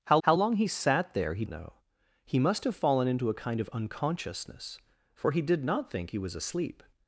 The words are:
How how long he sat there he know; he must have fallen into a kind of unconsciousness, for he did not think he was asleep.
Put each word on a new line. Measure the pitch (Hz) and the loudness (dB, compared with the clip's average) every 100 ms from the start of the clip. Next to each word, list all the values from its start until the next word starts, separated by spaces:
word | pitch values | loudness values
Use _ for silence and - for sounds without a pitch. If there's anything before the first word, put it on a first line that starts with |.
How | - 156 | 6 4
how | 160 | 6
long | 170 214 214 | 4 4 2
he | 220 | 0
sat | - - 143 185 | 2 2 2 0
there | 101 78 | -2 -2
he | 95 110 | -2 -6
know; | 80 78 - _ _ _ _ | -8 -12 -18 _ _ _ _
he | - 135 | -2 2
must | 143 208 | 2 2
have | 269 196 | -2 0
fallen | 156 131 127 | 2 4 2
into | 127 120 | 0 -2
a | |
kind | 107 120 117 | -2 -4 -4
of | 104 | -4
unconsciousness, | 117 107 - 147 170 - - - - - - _ _ _ _ | -4 -6 -4 -4 -2 -6 -10 -14 -14 -16 -16 _ _ _ _
for | 156 | 0
he | 151 | 0
did | 151 170 | 0 0
not | 131 220 269 | 0 -2 -4
think | 98 87 | -6 -4
he | 107 | -4
was | 92 87 | -6 -6
asleep. | - 175 175 - - _ | -6 -4 -4 -8 -20 _